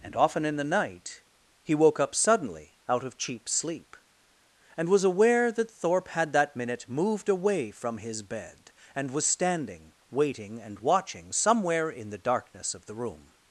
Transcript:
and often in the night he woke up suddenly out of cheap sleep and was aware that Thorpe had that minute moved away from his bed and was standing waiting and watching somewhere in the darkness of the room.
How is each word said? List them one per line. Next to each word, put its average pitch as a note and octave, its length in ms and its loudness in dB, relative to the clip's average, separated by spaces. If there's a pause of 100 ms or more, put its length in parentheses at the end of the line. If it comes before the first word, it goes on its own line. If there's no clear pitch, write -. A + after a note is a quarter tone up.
and G2+ 120 -14
often D#3 300 2
in D3+ 100 -2
the D3 80 -4
night C#3+ 600 -4 (400)
he D#3 120 2
woke D3+ 240 6
up C#3 160 0
suddenly A2+ 640 0 (100)
out B2 140 0
of B2+ 140 -10
cheap - 300 -8
sleep - 480 -6 (800)
and E3 120 -2
was F#3+ 140 6
aware A3+ 480 4
that A3+ 180 -2
Thorpe F3+ 400 0
had E3 240 -2
that D3 220 4
minute B2 320 -4
moved F#3 420 -2
away F#3 420 0
from A2+ 280 -6
his A2 240 -8
bed G2 480 -12 (240)
and C#3 160 -6
was D3+ 140 -2
standing B2 680 -2 (160)
waiting A#2 500 -2
and G#2 200 -14
watching A2+ 520 0
somewhere E3+ 580 2
in A2 200 -10
the G2+ 80 -10
darkness A2+ 560 -2
of F#2 120 -14
the G#2+ 100 -12
room. E2+ 360 -8 (180)